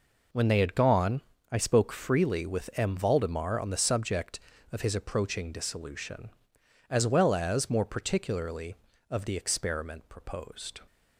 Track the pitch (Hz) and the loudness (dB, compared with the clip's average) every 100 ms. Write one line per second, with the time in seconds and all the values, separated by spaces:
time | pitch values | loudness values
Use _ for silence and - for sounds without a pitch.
0 | _ _ _ 120 113 107 92 - 131 101 | _ _ _ 2 4 6 4 4 6 6
1 | 92 131 _ _ _ 113 - 117 - - | 4 -2 _ _ _ -4 4 4 4 -4
2 | - 131 170 87 87 92 - - 107 92 | 0 2 2 0 -2 -6 -4 -2 -2 2
3 | 98 139 95 82 82 110 104 92 - 123 | 2 4 2 -2 -2 -2 -2 -2 0 0
4 | 110 90 - - - - - 113 113 98 | 0 -4 -4 -14 -18 -20 -12 -4 -2 -2
5 | - 107 101 - 82 82 - 85 78 - | -2 -2 -2 -4 -6 -6 -8 -8 -10 -10
6 | - - 110 _ _ _ _ _ _ 123 | -10 -12 -14 _ _ _ _ _ _ 0
7 | 113 139 180 92 85 117 - 113 101 110 | 2 4 4 2 0 -2 0 0 0 -4
8 | - 190 - 117 82 82 82 - _ _ | -2 -2 -2 -4 -4 -6 -10 -12 _ _
9 | _ 120 98 92 - - 90 80 78 85 | _ -4 -2 -4 -2 -2 -2 -2 -6 -12
10 | _ - - 87 - - - - - _ | _ -16 -10 -10 -10 -12 -14 -14 -20 _
11 | _ | _